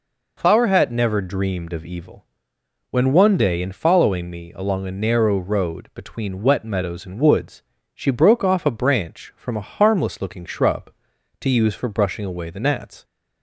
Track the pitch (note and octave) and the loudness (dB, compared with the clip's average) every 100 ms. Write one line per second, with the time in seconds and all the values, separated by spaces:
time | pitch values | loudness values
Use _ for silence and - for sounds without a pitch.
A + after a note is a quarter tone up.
0 | _ _ _ _ F3 A3 A#3 F#3+ D3+ A#2+ | _ _ _ _ 2 2 4 2 2 2
1 | A#2 G#2+ F#2+ F#2+ F#2+ F2+ E2+ E2 E2 F2+ | 0 0 -2 -2 0 -2 -4 -8 -6 -10
2 | E2+ - _ _ _ _ _ _ _ B2 | -10 -20 _ _ _ _ _ _ _ 0
3 | C3 D3+ G#3 F#3 G2+ F2 F#2 - E3 F#3 | 4 4 4 4 2 0 -4 -2 2 4
4 | B2 F2+ F2 F2 E2+ - G2 F#2+ F#2+ F#2+ | 2 0 -4 -10 -12 -6 -2 -2 -4 -4
5 | A2 A#2 A2 G2 F2+ G#2 F2 F2+ - - | 0 2 2 0 0 -2 -2 -4 -12 -16
6 | - - G#2 F#2 A#2 C3+ A2+ G2 F#2 E2+ | -12 -8 -6 -2 0 0 -2 -4 -4 -6
7 | F2+ G2 D3+ G2+ - - _ _ _ _ | -10 0 4 4 0 -20 _ _ _ _
8 | - B2 E3+ A#3 F#3+ F#3 C#3+ A#2 C3 B2+ | -4 2 4 4 0 0 -2 0 0 0
9 | E2 - - _ - A2+ - - G#3+ G#3 | -4 -12 -20 _ -6 -6 -8 2 2 4
10 | A2 - G2 F#2 F2+ - A#2+ E2 - _ | -2 -4 -8 -8 -12 0 0 0 -8 _
11 | _ _ _ _ C3+ B2 A2 - A#2+ G#2 | _ _ _ _ 0 2 2 0 -4 0
12 | G2+ - G2 F2 E2+ F#2 C3 C#3 - - | -2 -2 -6 -6 -8 -4 -4 -4 -8 -20
13 | _ _ _ _ | _ _ _ _